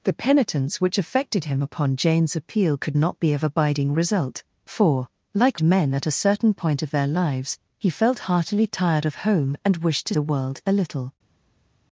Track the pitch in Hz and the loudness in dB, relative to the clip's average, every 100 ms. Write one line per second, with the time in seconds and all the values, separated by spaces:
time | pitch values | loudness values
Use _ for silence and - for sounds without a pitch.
0 | - - 254 285 220 147 135 - 185 196 | -2 -2 2 2 2 -2 -2 0 0 0
1 | - 254 269 196 151 135 139 - 139 131 | -2 -2 0 -4 -2 -2 -2 -2 -2 0
2 | 165 165 160 165 - 220 180 143 - 143 | 2 2 2 -2 -4 0 0 0 0 0
3 | 151 - 160 147 151 160 151 143 139 147 | 0 0 0 0 0 0 0 0 0 0
4 | 170 208 131 - _ _ - - 190 131 | 0 0 -2 -6 _ _ -20 0 2 2
5 | 127 _ _ 202 254 - 156 190 143 139 | -4 _ _ 0 0 2 2 2 2 0
6 | 156 - 202 202 226 202 165 143 147 147 | -2 0 0 2 0 0 -2 -2 -2 -2
7 | 139 165 170 131 135 - _ _ 190 - | 0 0 -2 -2 -6 -12 _ _ -4 2
8 | 226 254 - 180 165 208 220 - 180 156 | 0 0 0 0 0 0 0 0 0 2
9 | 151 - 208 190 135 139 196 175 165 151 | 0 -2 0 2 0 0 0 0 0 -2
10 | - 156 147 139 131 135 - 202 175 139 | -2 -2 0 -2 -2 -4 -2 0 -2 -4
11 | 127 _ _ _ _ _ _ _ _ | -8 _ _ _ _ _ _ _ _